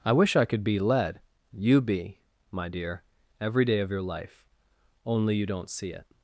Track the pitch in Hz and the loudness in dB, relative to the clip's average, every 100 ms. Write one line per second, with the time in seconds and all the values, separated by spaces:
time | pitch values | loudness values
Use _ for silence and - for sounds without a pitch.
0 | 113 131 202 156 117 110 104 101 101 131 | 2 4 4 4 2 0 0 0 2 0
1 | 85 87 _ _ _ 101 107 139 113 95 | -2 -8 _ _ _ -2 4 4 4 -4
2 | 92 - _ _ _ 90 87 90 85 87 | -4 -16 _ _ _ -8 -6 -6 -8 -8
3 | _ _ _ _ 107 123 123 107 98 98 | _ _ _ _ -2 2 4 2 0 -4
4 | 92 82 - _ _ _ _ _ _ _ | -4 -8 -10 _ _ _ _ _ _ _
5 | 117 113 107 107 101 95 87 - 95 85 | -4 0 2 0 -2 -4 -8 -10 -10 -10
6 | - _ | -16 _